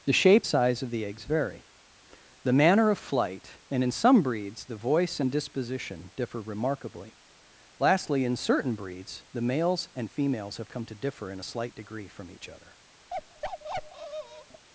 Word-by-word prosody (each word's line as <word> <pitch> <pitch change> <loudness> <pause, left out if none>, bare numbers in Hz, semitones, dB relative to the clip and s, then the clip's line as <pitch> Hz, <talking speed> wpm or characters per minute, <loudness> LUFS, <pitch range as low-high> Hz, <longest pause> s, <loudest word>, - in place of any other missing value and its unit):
The 135 - +3
shape 195 - +8
size 125 +1 +2
of 125 - -5
the 115 -2 -3
eggs 105 +2 -9
vary. 155 -1 -2 0.8
The 125 - +1
manner 185 +11 +7
of 205 - +1
flight, 95 -8 -3
and 130 -2 +1
in 125 - 0
some 245 -1 +7
breeds 110 - -4
the 120 - -9
voice 150 +9 +1
and 130 -2 +1
disposition, 125 - -5
differ 120 -3 -5
remarkably. 110 +6 -6 0.6
Lastly, 145 -8 +3
in 125 0 0
certain 125 0 +1
breeds, 95 -2 -11
the 120 - -5
males 165 +9 0
and 120 -5 -6
females 130 -9 -2
have 115 -2 -10
come 120 -2 -8
to 110 - -13
differ 120 -3 -7
in 95 - -10
a 95 - -9
slight 115 +5 -7
degree 110 -2 -12
from 90 -1 -16
each 95 - -14
other. - - -20
125 Hz, 165 wpm, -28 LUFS, 110-140 Hz, 0.8 s, shape